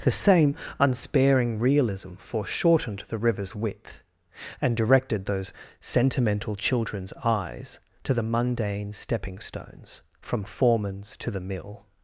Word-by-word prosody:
The - - +3
same 160 -8 +7 0.2
unsparing 130 -3 +3
realism 115 -8 +1
foreshortened 110 - 0
the 115 - -5
river's 105 -4 -1
width, 105 -1 -7 0.6
and 120 - 0
directed 115 -3 +2
those 95 -2 -3 0.3
sentimental 115 -5 +2
children's 105 -3 -2
eyes 110 -7 -3 0.2
to 135 - 0
the 120 - -1
mundane 110 -3 -2
stepping 100 -3 -2
stones - - -8 0.2
from 100 - -4
Foreman's 105 -3 -1
to - - -5
the 95 -2 -6
mill. 100 +2 -9
110 Hz, 120 wpm, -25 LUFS, 100-125 Hz, 0.6 s, same